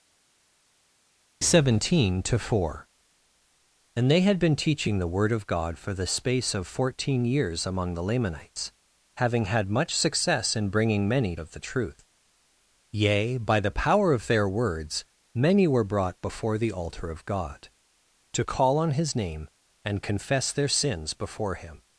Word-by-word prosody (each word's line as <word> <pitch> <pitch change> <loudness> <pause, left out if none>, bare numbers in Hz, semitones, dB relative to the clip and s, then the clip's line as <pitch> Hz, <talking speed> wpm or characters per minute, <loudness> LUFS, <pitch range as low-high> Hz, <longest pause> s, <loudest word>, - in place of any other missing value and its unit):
Seventeen 125 - +4
to 115 +5 +1
four - - -2 1.1
And 125 +3 +3
they 165 +5 +7
had 200 0 +4
been 170 -4 +4
teaching 140 - 0
the 85 -1 -3
word 105 +4 +1
of 110 -3 -2
God 85 -2 -3
for 100 - -7
the 95 -2 -4
space 125 +1 0
of 90 -4 -5
fourteen 130 0 -1
years 120 - 0
among 90 -1 -3
the 85 - -6
Lamanites, 100 - -3 0.5
having 120 -3 +1
had 110 -4 0
much 105 - 0
success - - +2
in 105 -2 -2
bringing 105 -1 +1
many 120 -9 +1
of 80 - -12
the - - -14
truth; - - -6 0.9
yea, 105 +3 +2
by 110 -2 +2
the 100 -1 -1
power 185 +1 +4
of 115 -7 -2
their 110 -4 +3
words 85 -8 -2 0.3
many 180 +10 +5
were 125 -6 +3
brought 95 -3 -2
before 110 -1 -3
the 115 0 -1
altar 85 -2 -8
of 80 +2 -12
God, 90 -9 -6 0.6
to - - -1
call 130 +2 +2
on 160 0 +1
his 145 -1 -1
name 80 -9 -5 0.3
and 100 -2 -4
confess 115 +6 -1
their 145 0 0
sins 85 - +1
before - - -6
him. - - -17
110 Hz, 155 wpm, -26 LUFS, 95-130 Hz, 1.1 s, they